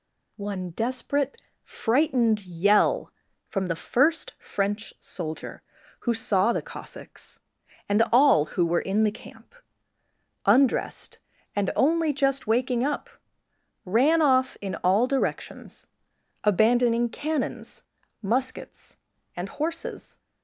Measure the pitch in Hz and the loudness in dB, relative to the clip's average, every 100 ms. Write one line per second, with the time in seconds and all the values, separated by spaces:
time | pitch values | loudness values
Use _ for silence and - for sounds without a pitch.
0 | _ _ _ - 202 190 185 170 233 254 | _ _ _ -8 -4 -4 -6 -2 -2 -2
1 | - 285 277 - _ _ _ - - 240 | -2 -2 -2 -6 _ _ _ -6 0 2
2 | 320 240 226 208 185 165 190 208 160 113 | 2 2 2 2 -2 -2 2 4 4 0
3 | - _ _ _ _ - 185 165 - - | -6 _ _ _ _ -4 -2 -4 -4 2
4 | 311 320 - _ - - 202 208 - - | 2 2 -10 _ -10 -2 -2 -2 -8 -14
5 | - - 160 156 123 - _ _ - _ | -12 -6 -4 -4 -10 -12 _ _ -20 _
6 | - 233 - 190 208 190 - 143 - - | -4 -2 0 2 2 0 -4 -10 -8 -10
7 | - - - - _ _ _ - - 208 | -12 -10 -8 -10 _ _ _ -20 -2 0
8 | - 247 285 175 156 - 170 170 - 202 | 4 4 6 4 2 0 2 0 0 2
9 | 214 214 - - - - _ _ _ _ | 0 -2 -14 -16 -20 -20 _ _ _ _
10 | _ _ _ _ - 247 262 156 - - | _ _ _ _ 4 6 4 2 -4 -8
11 | - - _ _ _ - 202 - 277 330 | -10 -14 _ _ _ -2 -2 2 2 2
12 | 320 277 277 269 - 233 254 240 269 294 | 0 2 0 0 0 0 0 -2 0 -4
13 | - - _ _ _ _ _ _ - 214 | -8 -20 _ _ _ _ _ _ -2 2
14 | 285 330 294 262 254 - 196 180 180 196 | 2 4 4 2 0 -8 -6 -2 2 2
15 | 247 269 175 147 - 165 165 - - _ | 2 2 0 -2 -14 -12 -12 -14 -16 _
16 | _ _ _ _ 208 180 220 247 240 233 | _ _ _ _ -2 2 2 4 2 0
17 | 240 - 294 311 151 - - - _ _ | -2 -2 -2 -2 -2 -6 -8 -10 _ _
18 | _ _ 190 247 - - - - - - | _ _ 0 0 0 -6 -10 -8 -8 -12
19 | _ _ _ - 196 - 320 311 - - | _ _ _ -8 -8 -4 -4 -2 -6 -6
20 | - - _ _ | -8 -10 _ _